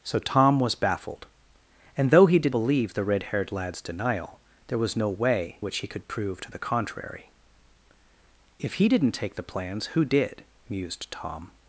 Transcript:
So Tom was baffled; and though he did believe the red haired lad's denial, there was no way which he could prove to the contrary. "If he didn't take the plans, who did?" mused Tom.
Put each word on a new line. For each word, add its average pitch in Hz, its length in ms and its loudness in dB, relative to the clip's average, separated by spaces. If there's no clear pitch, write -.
So - 160 -2
Tom 135 400 4
was 123 160 0
baffled; - 520 -4
and 135 160 2
though 175 140 10
he 170 140 4
did 143 160 0
believe 120 420 0
the 101 100 -2
red 101 200 0
haired 98 280 -2
lad's 92 300 -6
denial, 98 580 -6
there 123 100 -4
was 113 180 0
no 107 140 0
way 101 520 -2
which 98 160 -6
he 101 100 -8
could - 200 -10
prove 98 340 -6
to - 80 -14
the - 80 -16
contrary. - 760 -6
"If - 160 -6
he 202 140 4
didn't 170 240 4
take - 240 -6
the - 60 -6
plans, 95 460 -8
who 160 160 2
did?" 135 400 0
mused 92 440 -8
Tom. 82 400 -12